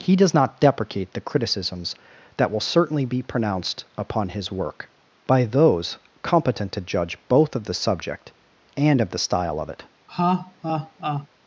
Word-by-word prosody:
He 190 0 +5
does 190 -3 +6
not 135 - +3
deprecate 110 -9 +2
the - - -6
criticisms 90 -2 -2 0.4
that - - +2
will 110 - -1
certainly 155 +2 +2
be 125 0 -2
pronounced 105 -8 -3
upon 105 -4 -3
his 95 +1 -6
work 95 -1 -6 0.4
by 130 -1 +5
those 120 - +3 0.3
competent 125 - +1
to 105 - -4
judge 90 -1 -3
both 150 +4 +5
of 115 -5 -4
the 90 - -4
subject 90 - -3 0.5
and 145 -3 +5
of 110 - -1
the - - -5
style 85 -4 0
of 75 - -7
it. - - -12
110 Hz, 150 wpm, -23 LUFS, 90-140 Hz, 0.5 s, does